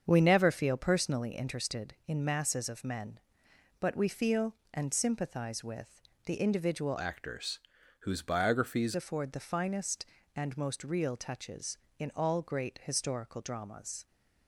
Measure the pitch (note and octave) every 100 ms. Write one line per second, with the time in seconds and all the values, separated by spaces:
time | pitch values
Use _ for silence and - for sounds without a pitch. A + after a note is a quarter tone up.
0 | - E3+ E3 F#3+ F3+ - C#3+ B2+ - F3+
1 | - C3 A#2 - B2+ B2 - A#2+ G#2+ -
2 | - D#3 C#3+ D3 D3 C3 A#2+ A#2 B2+ A#2
3 | G#2+ A2+ _ _ _ - _ _ F#3 -
4 | G3+ - A3+ A3 A3 - _ - C#3+ -
5 | A#3+ A3+ F3 B2+ A#2 A2+ A2+ A2+ - -
6 | _ _ - - G#3 G3 E3+ D#3+ D3 C3
7 | F2+ - - - - - _ _ - _
8 | - F2+ - E2+ G2 A#2+ B2 A#2+ A#2 G#2+
9 | - D#3 C#3 C3+ - E3+ F#3 G3 - -
10 | - - _ - D3 C3 C#3+ - C#3 F3
11 | D3 B2 - B2+ - - - - _ _
12 | D3 - D#3+ E3+ D#3 C#3 B2+ - - C3+
13 | - B2+ A2+ A#2+ A2+ A#2 G#2 G#2+ - -
14 | - _ _ _